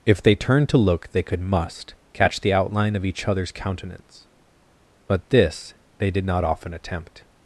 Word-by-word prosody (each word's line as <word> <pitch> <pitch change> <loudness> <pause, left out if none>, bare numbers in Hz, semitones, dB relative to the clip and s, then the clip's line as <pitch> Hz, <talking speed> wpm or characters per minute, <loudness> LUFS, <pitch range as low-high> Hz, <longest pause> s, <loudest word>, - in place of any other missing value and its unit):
If 105 -5 +4
they 110 -2 +7
turned 135 +6 +2
to 150 - +5
look 90 -9 +2
they - - -1
could 90 - -5
must 90 -2 -4 0.2
catch - - +2
the 100 - +2
outline 105 +2 +1
of 95 -1 -3
each 95 - -5
other's 95 -4 -1
countenance, 95 -1 -10 0.8
but - - -2
this - - +3 0.3
they 100 -2 0
did 95 0 -2
not 90 -1 0
often 80 +1 -3
attempt. 85 0 -12
95 Hz, 175 wpm, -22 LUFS, 90-105 Hz, 0.8 s, they